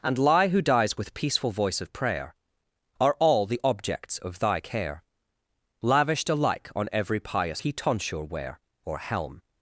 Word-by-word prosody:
And 130 Hz, 0 st, 0 dB
lie 155 Hz, +8 st, +6 dB
who 195 Hz, +1 st, +3 dB
dies 120 Hz, -, +3 dB
with 105 Hz, -, -7 dB
peaceful 135 Hz, -4 st, 0 dB
voice 100 Hz, -2 st, -1 dB
of -, -, -10 dB
prayer, -, -, -3 dB, 0.6 s
Are 135 Hz, +3 st, +4 dB
all 155 Hz, -10 st, +5 dB
the 120 Hz, +4 st, -3 dB
objects 130 Hz, -7 st, -1 dB
of 90 Hz, 0 st, -10 dB
Thy -, -, +2 dB
care, 75 Hz, +3 st, -6 dB, 0.8 s
lavished 145 Hz, +5 st, +3 dB
alike 150 Hz, -1 st, 0 dB
On 105 Hz, +1 st, -2 dB
every 110 Hz, 0 st, -1 dB
pious 85 Hz, -5 st, -3 dB
he 145 Hz, -, -2 dB
tonsure 95 Hz, -, -2 dB
wear 75 Hz, -, -8 dB, 0.2 s
or -, -, -6 dB
helm. -, -, -6 dB
125 Hz, 160 wpm, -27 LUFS, 100-150 Hz, 0.8 s, lie